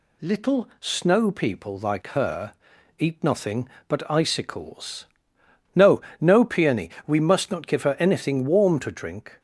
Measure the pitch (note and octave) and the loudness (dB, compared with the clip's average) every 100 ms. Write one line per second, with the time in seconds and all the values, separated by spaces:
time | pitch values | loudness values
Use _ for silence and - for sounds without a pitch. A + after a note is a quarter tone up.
0 | _ _ D#3 G#3 B3+ C4+ - _ - - | _ _ -6 -2 0 -2 -4 _ -8 -2
1 | F3 G3 A3 - C3+ F2+ - G2 G#2 G2+ | 2 4 2 0 -4 -4 -10 -4 -2 -4
2 | - C#3+ G#2 D#2+ G#2+ _ _ _ _ _ | -4 -2 -2 -4 -10 _ _ _ _ _
3 | D#3+ - D#3 A#2+ G#2+ A2 B2+ - _ C#3+ | -4 -2 -2 -2 -4 -6 -8 -16 _ -6
4 | - D#3 D#3+ - - - D#2 - - - | 0 -2 0 -4 -8 -12 -14 -16 -14 -16
5 | - _ _ _ _ _ _ F3 G3 C#3+ | -18 _ _ _ _ _ _ 6 6 6
6 | - - E3 G#3 A#3+ - D#3 A#2 D#2+ - | -2 0 4 6 4 2 2 0 -4 -14
7 | - D#3 D#3 F#3 - F3 D3 C#3+ C#3+ C3+ | -2 0 2 0 0 -8 -4 -2 0 2
8 | F3 D#3+ - C#3 C3 F#3 G3 D3+ - - | 0 2 -2 -2 0 2 4 2 -4 -10
9 | E2+ F#2 - - | -12 -12 -18 -20